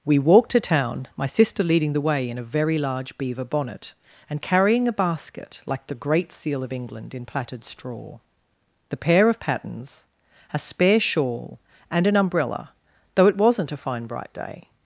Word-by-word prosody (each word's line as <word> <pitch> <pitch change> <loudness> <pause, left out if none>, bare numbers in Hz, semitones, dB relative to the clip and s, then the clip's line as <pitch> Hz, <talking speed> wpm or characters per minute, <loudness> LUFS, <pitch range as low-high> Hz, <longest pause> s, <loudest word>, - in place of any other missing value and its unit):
We 145 0 +3
walked 170 - +6
to 240 - +5
town, 135 - -1
my 135 - -3
sister 215 +6 +3
leading 165 -3 +1
the 150 - 0
way 145 -4 0
in 120 +1 -7
a - - -7
very 155 +6 -1
large 130 -2 -5
beaver 130 -1 -5
bonnet, 140 0 -5 0.4
and 150 0 -6
carrying 205 +8 +3
a - - +1
basket 175 -8 -4
like 135 0 -5
the 145 - -7
Great 155 +7 -1
Seal 140 -4 -5
of 130 0 -8
England 120 -3 -10
in 125 -1 -9
plaited 125 -2 -7
Straw, 120 -1 -12 0.7
the - - -6
pair 175 +8 +5
of 230 - -1
pattens, 130 -1 -7 0.5
a 150 - -1
spare 185 +8 +3
shawl, 135 - -1 0.3
and 170 +3 +2
an 205 - +3
umbrella, 190 -3 0 0.4
though 185 0 +7
it 200 -1 +3
wasn't 205 - +3
a 150 - -6
fine 125 -4 -6
bright 120 0 -10
day. - - -12
150 Hz, 180 wpm, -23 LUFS, 130-185 Hz, 0.7 s, though